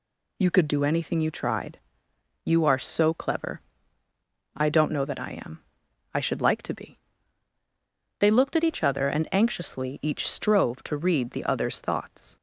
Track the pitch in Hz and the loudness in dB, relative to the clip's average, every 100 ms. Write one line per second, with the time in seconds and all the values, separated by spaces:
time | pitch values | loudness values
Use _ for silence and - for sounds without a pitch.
0 | _ _ _ _ 180 - 156 147 143 165 | _ _ _ _ 2 4 2 0 2 0
1 | 160 165 156 - 123 110 - - _ _ | 0 -2 -2 -2 -2 -2 -4 -14 _ _
2 | _ _ _ _ - 165 156 131 - - | _ _ _ _ 0 2 4 2 0 2
3 | 160 165 - - - 160 _ _ _ _ | 2 2 -4 -4 -6 -8 _ _ _ _
4 | _ _ _ _ _ - 151 160 151 151 | _ _ _ _ _ -2 2 4 2 0
5 | 139 123 127 - - 160 _ _ _ _ | -4 -4 -8 -8 -10 -14 _ _ _ _
6 | _ 143 - - 123 226 - 117 - - | _ -6 -4 0 2 0 -4 -8 -10 -18
7 | _ _ _ _ _ _ _ _ _ _ | _ _ _ _ _ _ _ _ _ _
8 | _ _ 208 214 277 320 330 - 147 135 | _ _ 4 4 2 2 0 0 0 0
9 | 139 151 156 196 233 - - - 131 139 | -2 0 0 2 2 0 -8 -6 -6 -4
10 | 151 147 - - - 208 131 127 - 147 | -4 -4 -4 -2 2 4 2 -2 -6 -2
11 | 175 156 123 131 - 127 123 - - - | 0 0 0 -4 -2 0 -2 -4 -4 -4
12 | - - - - | -6 -20 -20 -20